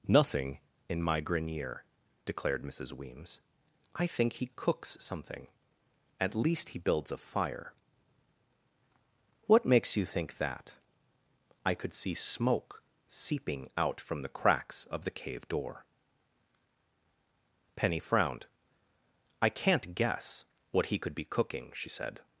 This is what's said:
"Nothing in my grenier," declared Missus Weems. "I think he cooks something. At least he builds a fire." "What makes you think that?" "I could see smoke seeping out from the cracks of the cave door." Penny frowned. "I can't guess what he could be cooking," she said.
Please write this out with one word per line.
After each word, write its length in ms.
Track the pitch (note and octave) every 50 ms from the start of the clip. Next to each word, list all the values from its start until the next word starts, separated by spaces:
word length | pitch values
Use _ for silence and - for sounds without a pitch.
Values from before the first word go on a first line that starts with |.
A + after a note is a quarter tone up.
| -
"Nothing 520 | - G2+ D3 D3 - - C#2 C2+ C2+ C#2 - _ _ _ _ _ -
in 120 | F2 E2+ E2+
my 180 | E2 D#2 D#2
grenier," 640 | D2+ D2+ F2 E2 D#2+ D#2+ D#2+ D2+ C#2 B1+ A#1 - - _ _ _ _ _ _ _ _
declared 400 | - - - - D2 C#2 B1+ C2
Missus 260 | C#2+ - - C2 B1
Weems. 500 | C#2 C2 C#2 B1+ B1 C2+ E2 - - - _ _ _ _ _ _ _ _ _ _ _
"I 120 | - F3
think 260 | E3+ - - A#2 A#2+ -
he 140 | - C3 - _
cooks 420 | - - - - - - - - -
something. 480 | - - F#2+ D#2+ C#2+ - - - C2 - _ _ _ _ _ _ _ _ _ _ _ _ _ _
At 140 | F#2+ F#2+ G2+
least 360 | A2 A#2+ D#3+ E3+ - - -
he 100 | - F#2
builds 320 | F2 F#2+ E2+ D#2 D2 -
a 60 | C#2
fire." 560 | - - - - G#2 F#2 D2 A#1+ - - - - _ _ _ _ _ _ _ _ _ _ _ _ _ _ _ _ _ _ _ _ _ _ _ _ _ _ _ _ _ _ _ _ _ _
"What 180 | - G#3+ A#3+ -
makes 320 | C3 B2+ A#2+ - - -
you 100 | G#2+ F#2
think 320 | - - F#2 E2 D2+ -
that?" 380 | - D2+ C#2 B1+ - - - - - _ _ _ _ _ _ _ _ _ _ _ _ _ _ _ _ _
"I 120 | F#2 F2+
could 180 | - - F#2 -
see 200 | - - F#2+ E2+
smoke 680 | - - - - - A2+ B2+ B2 - - _ - - _ _ _ _ _
seeping 600 | _ - - - - D3+ C#3 _ - D2+ C2+ C2 - _
out 240 | E2+ D#2+ D2 C#2 -
from 200 | - - E2 D2
the 140 | C2+ C2+ _
cracks 500 | - - G#2+ D#2+ B1+ - - - - -
of 180 | - - E2 -
the 140 | F#2 -
cave 300 | - - - B1+ A#1+ -
door." 380 | _ E2+ D2+ C2+ B1 - - - _ _ _ _ _ _ _ _ _ _ _ _ _ _ _ _ _ _ _ _ _ _ _ _ _ _ _ _ _ _ _ _ _ _ _ _ _ _
Penny 240 | - - F#2+ E2+ D#2+
frowned. 480 | - - - A2 F2+ C#2+ B1+ A1+ - _ _ _ _ _ _ _ _ _ _ _ _ _ _ _ _ _ _ _
"I 80 | A2+ A2
can't 440 | - - - F#3+ F#3 C3+ - F#2+ F2
guess 520 | A2 A#2 A#2 - - - - - - - _ _ _ _ _
what 160 | - F#2 F2
he 100 | - G2+
could 160 | - - F2+ D#2
be 120 | - D2+
cooking," 460 | - - - A2+ - - - - - -
she 140 | - - -
said. 320 | - - - - G#2+ - - _ _ _